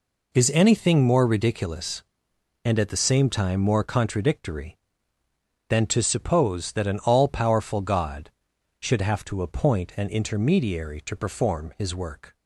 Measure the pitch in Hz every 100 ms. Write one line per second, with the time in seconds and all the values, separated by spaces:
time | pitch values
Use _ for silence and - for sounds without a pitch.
0 | _ _ _ 131 123 151 208 214 175 165
1 | 123 127 123 107 113 - 92 78 - -
2 | _ _ _ _ _ _ 120 110 101 92
3 | - 131 135 - 95 95 101 107 - 127
4 | 110 107 98 - - 78 78 - _ _
5 | _ _ _ _ _ _ _ 110 110 120
6 | - 117 - 170 117 90 - - 101 101
7 | - 123 143 - 113 110 - 104 95 95
8 | 80 71 76 _ _ _ _ _ - 113
9 | 95 104 - 98 90 - 151 104 87 -
10 | 101 110 104 104 117 190 117 85 78 76
11 | - 104 104 - 120 80 80 - 98 90
12 | 85 76 - _